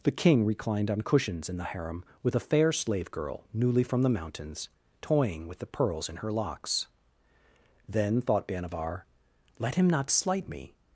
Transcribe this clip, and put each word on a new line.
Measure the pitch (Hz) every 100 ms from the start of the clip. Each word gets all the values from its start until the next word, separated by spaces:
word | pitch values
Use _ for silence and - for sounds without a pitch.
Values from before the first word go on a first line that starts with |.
The | -
King | - 180 135
reclined | 107 110 - 104 104
on | 104
cushions | - 143 120 85 80
in | 90
the |
harem | 90 92 82 85 - _
with | 123
a | 123
fair | - 151 156
slave | 151 - 98 87
girl, | - 73 - -
newly | 110 123 120
from | 123 123
the | 131
mountains, | 104 78 - 76 78 - _ _ _
toying | - 151 123 80 82
with | 90
the |
pearls | - - 120 80 76
in | 82
her | 107
locks. | 107 98 73 - - - _ _ _ _ _ _ _ _ _ -
Then | 110 104 117
thought | 120 104 -
Bhanavar, | 90 87 87 80 90 - _ _ _ _ _
'Let | 120
him | 180 180
not | 156 139
slight | - 185 190 -
me!' | 143 135 _ _